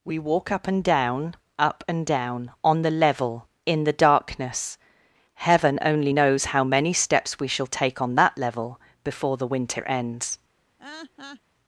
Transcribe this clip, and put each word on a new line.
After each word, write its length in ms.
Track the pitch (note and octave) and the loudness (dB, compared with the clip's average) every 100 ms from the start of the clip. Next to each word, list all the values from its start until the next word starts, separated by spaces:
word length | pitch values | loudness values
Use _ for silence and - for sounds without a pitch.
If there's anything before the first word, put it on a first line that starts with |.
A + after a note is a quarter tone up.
We 140 | - D#3+ | -6 -6
walk 340 | D3+ E3+ - | -2 -2 0
up 160 | F#3+ - | -4 -2
and 160 | F#3+ | 0
down, 520 | F3+ D3+ B2 B2+ D#3+ - _ - | 2 2 2 -2 -6 -10 _ 0
up 240 | D3 - - | 0 0 -6
and 180 | E3 | -4
down, 460 | D#3+ C#3+ B2 B2 B2 _ | 0 -2 -2 -8 -10 _
on 180 | D#3+ D#3+ | 2 2
the 80 | D#3+ | 0
level, 560 | D#3+ D#3 C3+ B2 A#2 _ _ | 2 2 2 -4 -4 _ _
in 180 | - D#3 | -2 0
the 100 | D3+ | 0
darkness. 840 | D3 D#3 C#3+ - - B2+ - - - _ _ _ _ _ | 4 6 6 2 -10 -8 -8 -10 -12 _ _ _ _ _
Heaven 420 | - - E3+ D3+ C#3 | -4 2 4 4 2
only 320 | D#3 D3+ C#3+ | 0 0 2
knows 360 | C#3+ C#3+ C#3 - | 4 4 2 0
how 160 | C#3 | 0
many 300 | C3 C3+ D#3+ | 2 2 2
steps 460 | F3 - D3 - - | -2 2 0 0 -8
we 100 | C3+ | -6
shall 180 | - C3 | -4 -4
take 340 | - C3+ - | -2 -2 -2
on 140 | B2 | 0
that 240 | B2 - - | 2 2 2
level 420 | B2 A#2 A#2 B2+ _ _ | -4 -4 -8 -10 _ _
before 340 | D3 - C#3 C3 | -10 -4 -4 -2
the 100 | B2+ | -2
winter 380 | C3 B2 - | -2 -2 -6
ends. 540 | - C3 A#2+ A#2 - - _ _ _ _ C#4 D#4 D#4 - C#4 C#4+ _ _ | -4 -4 -4 -8 -10 -10 _ _ _ _ -18 -16 -16 -18 -20 -20 _ _